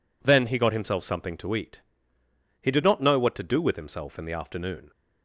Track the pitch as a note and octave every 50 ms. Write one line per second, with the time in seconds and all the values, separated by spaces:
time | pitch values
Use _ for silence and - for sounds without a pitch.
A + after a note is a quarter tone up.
0 | _ _ _ _ - C3+ C#3+ C3+ B2 A2+ B2+ A#2+ A#2+ A2+ G#2+ A2 G2+ - G2+ F#2
1 | - - F#2+ E2+ - F#2 E2+ - - F2+ A2 A2 E2+ _ - - _ _ _ _
2 | _ _ _ _ _ _ _ _ _ _ _ _ _ C#3+ C3+ D3 C#3+ F#3+ G#3 -
3 | C3+ C#3+ C#3+ C3+ B2 A#2 - - F#2+ D#2+ A#2+ D#3 F3 B2 - - D#2 D2 - E2+
4 | D2+ C#2+ - - E2 E2 E2+ E2 D2+ - - F2 F2 F#2+ F2+ B1+ C#2 D2+ _ _
5 | _ _ _ _